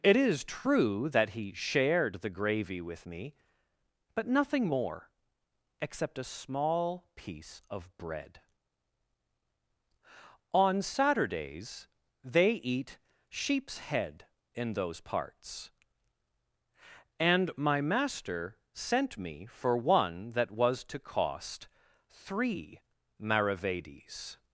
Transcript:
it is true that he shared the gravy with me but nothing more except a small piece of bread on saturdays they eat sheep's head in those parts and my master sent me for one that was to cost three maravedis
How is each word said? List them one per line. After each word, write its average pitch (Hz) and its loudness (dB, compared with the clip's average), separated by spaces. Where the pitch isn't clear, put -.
it 202 8
is 240 4
true 147 2
that 110 4
he 98 -8
shared 139 2
the 110 -4
gravy 98 0
with 85 -10
me 90 -10
but 220 -2
nothing 269 2
more 117 -2
except - -6
a 127 -6
small 170 -4
piece - -12
of 90 -10
bread 78 -10
on 190 4
saturdays 104 -2
they 170 6
eat 127 -4
sheep's - -4
head 87 -4
in 117 -4
those 90 -2
parts - -6
and 175 4
my 143 2
master 143 -4
sent - -2
me 82 -8
for 123 0
one 117 2
that 120 0
was 120 0
to - -10
cost - -4
three 196 -6
maravedis 95 -2